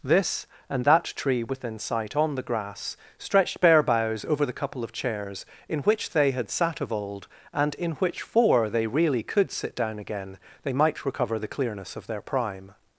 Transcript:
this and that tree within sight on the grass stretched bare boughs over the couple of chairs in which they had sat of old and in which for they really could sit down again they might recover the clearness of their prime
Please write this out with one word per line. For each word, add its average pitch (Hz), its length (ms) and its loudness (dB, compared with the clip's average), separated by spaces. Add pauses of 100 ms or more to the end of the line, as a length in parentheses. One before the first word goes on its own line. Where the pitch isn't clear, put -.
this 170 440 2 (220)
and 131 160 0
that 160 180 6
tree 127 400 -2
within 113 340 -6
sight 110 380 -4
on 151 200 2
the 131 60 -2
grass 104 560 -6 (220)
stretched - 420 0
bare 160 220 8
boughs 113 420 0
over 143 200 2
the 123 60 -4
couple 127 320 -4
of 110 80 -8
chairs 104 520 -4 (240)
in 151 120 -2
which 208 320 0
they 143 200 4
had 123 180 -2
sat 165 300 -2
of 113 120 -4
old 101 360 -4 (240)
and 147 220 0
in 170 200 -4
which - 280 -2
for 135 480 4
they 113 180 2
really 135 360 2
could - 280 0
sit - 240 -6
down 110 240 -2
again 98 380 -6 (260)
they 139 80 -2
might 147 320 0
recover 113 340 0
the 104 100 -4
clearness 107 480 -4
of 107 120 -10
their 107 140 -4
prime 101 500 -4 (280)